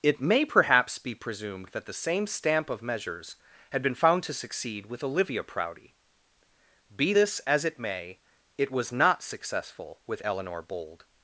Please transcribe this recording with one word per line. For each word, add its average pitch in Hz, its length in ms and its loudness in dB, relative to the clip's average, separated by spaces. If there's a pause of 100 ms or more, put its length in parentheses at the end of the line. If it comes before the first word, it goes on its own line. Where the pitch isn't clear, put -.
It 147 160 4
may 220 260 4
perhaps 135 520 6
be 123 160 -6
presumed 101 560 -6
that - 160 -6
the 101 80 -10
same 185 320 0
stamp 156 440 0
of 113 120 -4
measures 104 540 -6 (360)
had 135 100 -2
been 127 140 0
found 175 280 6
to 151 100 -8
succeed 107 540 -6
with 120 160 -8
Olivia 139 400 0
Proudie. 85 520 -6 (960)
Be 143 200 2
this 202 360 4
as 147 180 2
it 165 140 -2
may, 92 420 -6 (380)
it 135 120 0
was 123 220 -2
not 151 300 2
successful - 840 -8
with 110 160 -4
Eleanor 92 400 -4
Bold. 85 420 -10 (180)